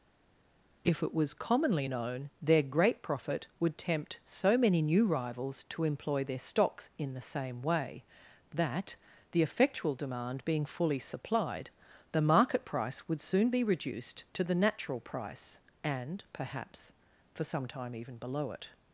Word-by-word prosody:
If 175 -3 +3
it - - 0
was 155 -2 +1
commonly 220 - +2
known, 125 +2 -4
their 160 +1 +7
great 165 - +3
profit - - -3
would 165 -2 +1
tempt 160 -4 -2
so 205 +6 +3
many 190 -10 +5
new 180 +9 +5
rivals 130 - -2
to 165 - -2
employ 145 -2 0
their 130 -2 -4
stocks - - +1
in 135 -4 -4
the 130 - -9
same 130 -3 -5
way, 160 -3 -1 0.5
that, 170 +3 -1 0.4
the 170 - +4
effectual 165 - +3
demand 125 -1 -5
being 155 -2 +1
fully 155 -5 0
supplied, - - -2 0.4
the 160 - +3
market 170 +12 +6
price 125 - -3
would 160 -2 -1
soon 200 +6 +4
be 250 -1 +2
reduced 135 - -2
to 185 - +1
the 180 +1 +1
natural 185 - +1
price, - - -8 0.2
and, 150 +6 -3
perhaps, - - -8 0.4
for 160 - -4
some 150 -4 -2
time 125 -1 -8
even 120 +1 -10
below 135 +4 -4
it. - - -11
150 Hz, 150 wpm, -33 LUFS, 130-175 Hz, 0.5 s, their